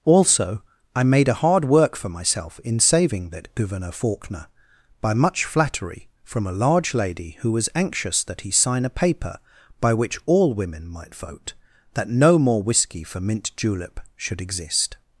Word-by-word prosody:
Also 165 - +5 0.3
I 125 - +1
made 135 +1 +5
a 125 - 0
hard 170 0 +3
work 150 +3 +4
for - - -8
myself 85 0 -2
in 115 -1 -3
saving 115 - +4
that 85 - -15
Gouverneur 100 -5 -5
Faulkner 80 - -6 0.5
by 110 -1 -1
much 140 +11 +1
flattery 135 - -3
from 110 - -5
a 95 - -6
large 150 - +1
lady 90 -8 -5
who 115 - -1
was 115 -1 0
anxious 180 +2 0
that - - -12
he 100 - -12
sign 125 +5 +4
a - - -3
paper 170 +5 -3 0.4
by 115 -1 +2
which 115 +1 -2
all 175 -2 +4
women 85 -6 -8
might 85 -2 -16
vote - - -13 0.4
that - - -4
no 150 +8 +6
more 120 -7 +2
whiskey 110 -7 +1
for 95 - -11
mint 105 +2 -4
julep 95 -6 -5 0.2
should - - -7
exist. 90 -4 -2
115 Hz, 170 wpm, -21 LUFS, 95-145 Hz, 0.5 s, no